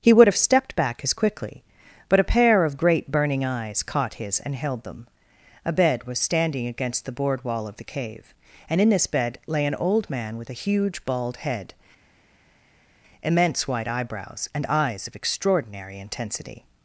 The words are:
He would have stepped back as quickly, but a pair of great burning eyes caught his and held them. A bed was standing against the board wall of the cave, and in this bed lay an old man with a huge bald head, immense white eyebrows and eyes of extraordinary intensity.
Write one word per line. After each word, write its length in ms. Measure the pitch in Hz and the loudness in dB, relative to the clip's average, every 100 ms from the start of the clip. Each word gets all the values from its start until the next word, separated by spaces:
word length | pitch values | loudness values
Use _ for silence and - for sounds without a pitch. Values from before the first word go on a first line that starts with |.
He 120 | 233 | 8
would 120 | 226 | 10
have 120 | 220 - | 10 6
stepped 380 | - 262 - | 4 2 2
back 260 | - 131 120 | -2 -2 -2
as 100 | 135 | -4
quickly, 500 | - 214 - 110 - _ _ - - _ | 0 -2 -2 -10 -12 _ _ -20 -20 _
but 100 | 190 | 2
a 60 | |
pair 400 | 190 233 240 208 | 4 4 6 4
of 100 | 160 | 2
great 360 | 139 175 165 - | 2 2 2 0
burning 340 | 147 147 135 | -2 0 0
eyes 380 | 131 127 110 104 | -2 -2 -4 -6
caught 320 | - 147 117 | -4 -2 -4
his 240 | - 104 - | -6 -6 -6
and 160 | - | -6
held 280 | 135 147 123 | -4 -4 -6
them. 220 | 104 - 120 _ _ _ _ - | -8 -12 -16 _ _ _ _ -8
A 80 | 160 | -4
bed 360 | 156 170 123 123 | 2 2 2 -4
was 120 | 123 | -4
standing 460 | - 165 165 139 | 0 0 0 -2
against 400 | 120 117 127 123 | -6 -4 -4 -4
the 60 | - | -6
board 340 | 123 139 131 | -2 -2 0
wall 220 | 123 117 107 | -2 -4 -6
of 100 | 101 | -10
the 60 | |
cave, 500 | - 143 117 107 - _ _ - - | -10 -8 -8 -10 -20 _ _ -20 -2
and 140 | 170 | 2
in 80 | 214 | 4
this 160 | 196 | 4
bed 320 | - 139 120 - | 2 0 0 -4
lay 180 | - 156 | -4 -2
an 120 | 143 | 0
old 340 | 139 180 214 - | 0 0 0 -2
man 280 | 127 110 113 | -6 -6 -8
with 120 | 120 | -10
a 80 | 123 | -6
huge 480 | 202 202 202 - | -2 0 0 -4
bald 320 | - 127 123 123 | -4 -2 -4 -4
head, 380 | 151 113 92 _ _ _ _ _ _ _ _ _ _ _ _ _ _ _ | -4 -4 -8 _ _ _ _ _ _ _ _ _ _ _ _ _ _ _
immense 420 | - 170 175 123 - | 0 2 2 0 -4
white 220 | 123 113 | -4 -4
eyebrows 600 | 120 123 101 - - - | -4 -6 -8 -10 -12 -8
and 100 | 147 - | -6 -2
eyes 400 | 151 139 101 - | 0 0 -4 -12
of 80 | - | -8
extraordinary 840 | - - 196 185 113 101 95 98 | -8 -2 0 0 -2 -14 -12 -12
intensity. 680 | 101 - 110 - 120 - _ _ | -10 -8 -6 -6 -10 -16 _ _